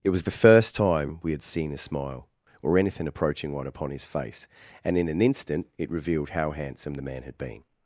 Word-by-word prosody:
It - - +2
was 90 -3 +1
the - - -3
first 115 0 +8
time 80 -6 +1
we 80 - -2
had 75 -4 -6
seen 80 -3 -1
a 70 - -8
smile, 70 -2 -6 0.4
or 80 +4 +3
anything 95 +1 +1
approaching 75 - -2
one, 70 -1 -6
upon 70 - -7
his 70 - -6
face, - - -7 0.4
and 90 +1 0
in 85 -1 +2
an 80 +4 -2
instant 120 - +1
it - - -6
revealed 80 -2 -2
how 80 -4 -1
handsome 75 0 -8
the 70 - -9
man 65 -2 -9
had 65 0 -16
been. - - -11
75 Hz, 220 wpm, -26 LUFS, 70-90 Hz, 0.4 s, first